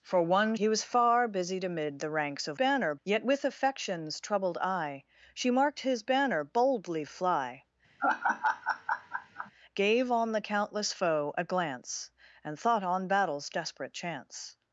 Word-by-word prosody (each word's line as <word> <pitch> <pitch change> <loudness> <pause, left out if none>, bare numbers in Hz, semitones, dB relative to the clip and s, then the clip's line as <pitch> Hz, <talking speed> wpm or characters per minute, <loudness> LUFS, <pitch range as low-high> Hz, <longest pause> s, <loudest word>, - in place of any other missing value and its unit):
For 180 -2 +3
one 200 +6 +4
he 210 +1 +2
was 220 -1 +2
far 240 0 +5
Busied 185 -1 -3
amid 150 -6 -4
the 155 - -4
ranks 150 -1 -2
of 150 - -8
banner, 260 - +2
Yet 215 +3 +1
with 275 +3 +2
affection's 210 - -2
troubled 190 -5 -1
eye 155 -7 -2 0.3
She 250 - +1
marked 280 +3 +3
his 250 -4 -1
banner 260 - +2
boldly 185 - +1
fly, 140 -5 -2 2.1
Gave 230 +5 +3
on 230 -1 +2
the 215 -1 0
countless 210 0 -1
foe 155 -5 0
a 175 - +1
glance, 170 -8 -4 0.3
And 150 0 -8
thought 230 +4 +2
on 185 +1 -1
battle's 190 -8 +1
desperate - - -6
chance. - - -9
195 Hz, 145 wpm, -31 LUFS, 160-235 Hz, 2.1 s, far